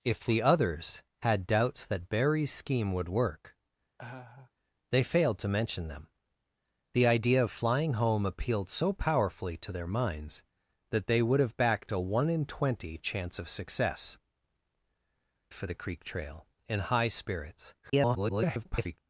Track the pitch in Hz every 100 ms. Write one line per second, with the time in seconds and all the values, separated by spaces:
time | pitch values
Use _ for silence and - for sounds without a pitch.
0 | 123 110 - 113 120 165 101 78 - -
1 | _ _ 117 104 90 107 123 - - 95
2 | 87 107 139 156 143 - - 127 101 92
3 | 87 98 113 - - _ _ _ _ _
4 | 120 127 123 127 131 _ _ _ _ 131
5 | 123 170 151 101 104 101 113 - 80 71
6 | 76 _ _ _ _ _ _ _ _ 123
7 | 120 117 117 127 117 - 117 131 160 113
8 | 117 107 98 - - 110 95 - 175 196
9 | - 151 98 - 92 82 - 90 87 110
10 | 117 78 78 - _ _ _ _ _ 107
11 | 98 117 117 135 127 - 120 107 - 98
12 | 92 110 151 165 147 - 139 120 85 80
13 | - 104 90 - 85 - 92 - 101 73
14 | - - _ _ _ _ _ _ _ _
15 | _ _ _ _ _ - 92 85 - 85
16 | - 92 73 78 _ _ - 107 95 120
17 | 120 - - 87 76 - - _ - 139
18 | 120 123 101 101 175 117 - - 90 -